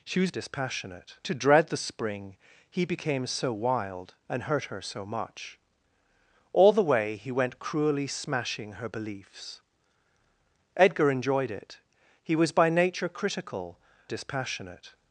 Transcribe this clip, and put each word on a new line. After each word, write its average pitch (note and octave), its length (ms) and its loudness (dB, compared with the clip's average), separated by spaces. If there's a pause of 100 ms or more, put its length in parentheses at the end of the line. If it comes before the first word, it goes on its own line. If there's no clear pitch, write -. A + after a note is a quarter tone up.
She - 160 -2
was F#3 120 2
dispassionate - 920 -8
to - 120 -4
dread C#3+ 340 6
the D3+ 80 -4
spring: G2+ 580 -8 (340)
he F3+ 140 -2
became D3+ 420 -2
so B2 280 -2
wild, G2+ 640 -2 (120)
and C3 160 -4
hurt C#3+ 220 -2
her G2+ 160 -10
so G2 240 -10
much. - 520 -8 (920)
All G3 220 8
the G#3 100 2
way A2 320 2
he C3 160 -10
went B2+ 280 -2
cruelly D3+ 480 -2
smashing A#2+ 680 -6
her A2 160 -8
beliefs. G#2+ 720 -12 (1120)
Edgar E3+ 340 6
enjoyed C3+ 420 0
it. - 280 -12 (420)
He D#3+ 140 0
was D#3 160 4
by E3 180 6
nature F3 400 2
critical - 680 -6 (260)
dispassionate. - 880 -8 (160)